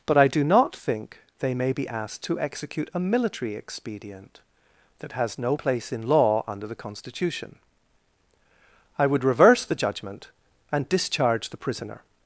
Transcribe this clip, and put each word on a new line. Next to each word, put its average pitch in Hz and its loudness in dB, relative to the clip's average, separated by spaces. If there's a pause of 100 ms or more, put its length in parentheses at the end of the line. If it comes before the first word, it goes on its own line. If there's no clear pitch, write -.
But 147 4
I 139 8
do 147 2
not 202 4
think 110 -6 (220)
they 131 -2
may 127 -2
be 139 -4
asked 110 -8
to - -4
execute 147 -6
a 180 -4
military 185 -2
expedient 101 -14 (600)
that 147 -12
has 120 -4
no 127 0
place 127 -2
in 113 -6
law 120 4
under 101 -8
the 113 -10
Constitution. - -8 (1400)
I 143 4
would 135 0
reverse 147 8
the 165 -4
judgment 104 -6 (440)
and 147 -2
discharge 120 0
the - -14
prisoner. 110 -8 (180)